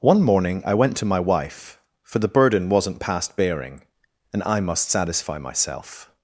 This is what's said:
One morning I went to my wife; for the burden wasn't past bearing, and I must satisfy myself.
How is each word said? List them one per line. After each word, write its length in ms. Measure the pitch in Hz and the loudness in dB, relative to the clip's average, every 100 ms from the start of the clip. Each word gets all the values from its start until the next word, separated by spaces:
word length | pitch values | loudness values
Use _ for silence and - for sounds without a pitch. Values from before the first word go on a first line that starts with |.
One 200 | 123 202 | 6 4
morning 400 | 143 98 90 92 | 4 4 2 -4
I 80 | - | -2
went 240 | 104 131 127 | 2 2 0
to 80 | |
my 140 | 104 95 | -2 0
wife; 600 | 90 87 73 - - - _ _ | 2 0 -2 -12 -20 -20 _ _
for 160 | _ 113 | _ -2
the 100 | 107 | 2
burden 420 | 135 131 104 90 | 4 4 4 2
wasn't 300 | 101 95 90 | 2 2 -6
past 360 | - 90 - | -6 -4 -4
bearing, 480 | - 92 80 65 69 _ _ _ _ _ | -2 -2 -2 -8 -14 _ _ _ _ _
and 100 | 104 | -6
I 180 | 95 107 | -2 0
must 280 | 90 85 - | 0 -2 -2
satisfy 480 | 101 87 85 - 76 | -2 0 -4 -6 -10
myself. 720 | 65 - - 65 - - - _ | -8 -6 -6 -6 -14 -20 -20 _